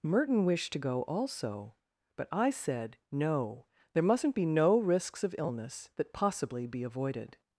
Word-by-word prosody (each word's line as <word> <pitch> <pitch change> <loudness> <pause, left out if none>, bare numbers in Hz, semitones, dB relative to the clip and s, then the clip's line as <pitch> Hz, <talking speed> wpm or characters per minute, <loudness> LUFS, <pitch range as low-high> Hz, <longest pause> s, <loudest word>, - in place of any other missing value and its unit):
Merton 225 - +4
wished 175 -2 +1
to 155 - -2
go 125 -3 -1
also, 120 - -4 0.4
but - - -7
I 225 - +3
said, 125 - -4
"No; 140 -6 -1 0.3
there 165 - +3
mustn't 255 - +4
be 195 -5 +1
no 160 +7 +6
risks 180 -4 +1
of 200 - -1
illness 125 -5 -6
that - - -4
possibly 130 -12 -1
be 125 0 -6
avoided." 125 -1 -5
155 Hz, 160 wpm, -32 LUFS, 125-200 Hz, 0.4 s, no